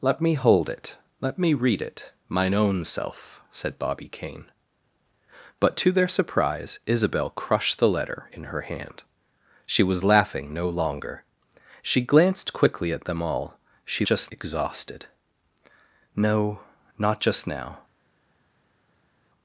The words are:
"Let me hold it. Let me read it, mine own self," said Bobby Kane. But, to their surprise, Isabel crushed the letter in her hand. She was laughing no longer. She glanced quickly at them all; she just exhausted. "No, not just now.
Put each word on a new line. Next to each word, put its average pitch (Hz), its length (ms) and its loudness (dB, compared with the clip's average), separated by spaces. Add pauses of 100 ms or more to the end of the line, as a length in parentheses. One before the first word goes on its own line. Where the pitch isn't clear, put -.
"Let 131 180 0
me 165 140 2
hold 113 340 6
it. - 300 -10 (220)
Let - 180 -4
me 175 160 2
read 120 280 2
it, - 300 -10 (160)
mine 92 280 2
own 98 280 2
self," - 560 -6 (120)
said - 260 -6
Bobby 69 300 -4
Kane. - 380 -12 (1120)
But, - 180 2
to - 140 2
their 180 160 2
surprise, 78 800 -2
Isabel 92 420 0
crushed - 480 -2
the 117 100 4
letter - 440 -2
in - 140 -12
her - 160 -6
hand. - 420 -12 (640)
She - 160 2
was 92 200 2
laughing 95 500 2
no 85 140 -2
longer. 73 560 -4 (600)
She - 180 2
glanced 165 500 4
quickly - 400 0
at - 140 -6
them 82 160 -2
all; 73 380 -4 (260)
she - 200 -2
just - 280 0
exhausted. - 760 -6 (1080)
"No, 104 440 2 (380)
not 104 220 0
just - 280 2
now. 67 320 -8 (1700)